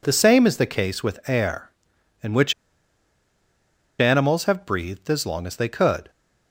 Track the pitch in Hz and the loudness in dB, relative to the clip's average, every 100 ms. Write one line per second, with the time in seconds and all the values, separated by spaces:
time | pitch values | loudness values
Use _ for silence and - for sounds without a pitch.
0 | - 135 214 254 233 - 135 - 95 - | -2 2 4 6 4 2 -2 -2 -4 -4
1 | 113 - - 127 95 - - _ _ _ | -6 -8 -4 -2 -2 -6 -14 _ _ _
2 | _ _ 110 113 143 - _ _ _ _ | _ _ -4 0 0 -2 _ _ _ _
3 | _ _ _ _ _ _ _ _ _ - | _ _ _ _ _ _ _ _ _ 0
4 | 120 135 139 165 - 196 - 95 85 98 | 2 4 2 0 -2 -4 -2 -4 -4 -10
5 | - 151 - 82 87 - 117 - 175 87 | -6 -4 -4 -6 -8 -6 -6 0 0 0
6 | - _ _ _ _ | -8 _ _ _ _